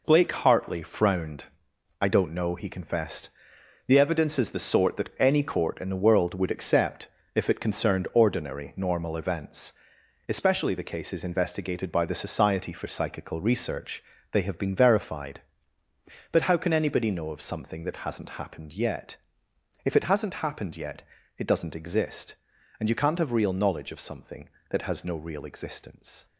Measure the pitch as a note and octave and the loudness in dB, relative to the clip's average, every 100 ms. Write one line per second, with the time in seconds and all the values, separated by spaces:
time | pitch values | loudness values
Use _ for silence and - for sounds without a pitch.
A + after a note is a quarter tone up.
0 | - D#3+ F3 - C3+ A#2 - F2 E2 - | 6 4 4 2 4 4 2 -6 -6 2
1 | G#2 F#2 D#2 D2 - _ _ _ _ _ | 4 4 -2 -10 -14 _ _ _ _ _
2 | G2+ G2+ F2+ E2+ F2 F2 F#2+ - E2+ E2+ | 4 4 2 -2 -2 -2 -6 -10 -4 -4
3 | D#2 - - _ - - - _ - C3+ | -2 -6 -8 _ -20 -20 -20 _ 4 6
4 | C#3+ D#3+ D#3 - A2+ F2+ - G#2+ F#2 - | 6 2 2 2 0 2 4 4 2 0
5 | - - B2+ D3 C#3+ F#2 E2 - F#2 F#2+ | -8 2 2 2 0 -2 -2 -4 -6 2
6 | G#2 G#2+ F2 F#2+ F#2 - - C#3 E2+ - | 4 4 2 -2 -2 0 2 4 2 -4
7 | - _ _ A#2+ - A2 A2+ - A2 F#2+ | -18 _ _ -2 0 0 0 2 2 2
8 | F2+ A#2 A2 F2 D2 C#2 C#2+ - F#2+ F2 | 2 4 4 2 -6 -8 -10 -4 -2 -2
9 | E2 D#2+ F2+ E2 D2+ - - _ _ _ | -2 -4 -2 -4 -4 -4 -4 _ _ _
10 | _ _ - - F#3+ F#3 C#3 F2 E2 E2+ | _ _ -2 2 2 2 -2 -4 -4 -4
11 | - F2 F2+ F2+ F2 - F2+ F2 F2+ E2+ | -4 -4 -4 -2 -2 -2 -6 -6 -2 -2
12 | E2+ F2 G2+ - G#2+ G2 - E2+ - - | 0 0 2 4 4 2 -4 -8 -4 -2
13 | D#2 - - E2 F#2+ B2 - C#2+ - - | -2 -4 -8 -4 0 2 0 -4 -8 -12
14 | _ - _ G#2 F#2 F2+ G2 F#2+ B2+ G#2+ | _ -20 _ 0 0 -4 -4 4 6 6
15 | - D2+ C#2+ C#2+ _ _ _ _ _ _ | 0 -8 -8 -12 _ _ _ _ _ _
16 | _ - _ E3 C#3+ F3 E3+ D#3+ D#3 B2+ | _ -20 _ 0 2 0 2 0 2 0
17 | A2 F2 D#2 D2+ - E2+ D2+ E2 E2+ - | 0 -2 -6 -2 -2 -2 -8 -8 -8 -6
18 | - - - - D2+ - D#2 F2 A2+ F2+ | -8 -6 -10 -10 -10 -10 -12 -4 -2 -2
19 | - - _ _ _ _ _ _ C3+ D3 | -8 -14 _ _ _ _ _ _ 0 0
20 | - G3+ G3+ - D3+ - F#2+ D#2+ D2 C#2+ | 2 0 0 -4 -6 -4 -8 -6 -8 -10
21 | _ - _ _ G#2 F#2+ E2 E2 D#2+ G2+ | _ -20 _ _ 0 0 0 -8 -2 -2
22 | F2 - - - _ _ _ _ A2 A2+ | -2 -6 -8 -10 _ _ _ _ -2 2
23 | D3 E3+ D3 A#2 G2+ F#2 G2+ D#2 C#2+ D#2+ | 2 2 0 2 2 2 0 0 -8 -4
24 | - C#2 - - D2 _ _ - - F2 | -4 -6 -12 -16 -16 _ _ -4 -2 -6
25 | F2+ E2 D#2+ D2 D2 - D#2 - - - | -4 -6 -6 -8 -8 -8 -8 -8 -10 -14
26 | - - - | -12 -12 -12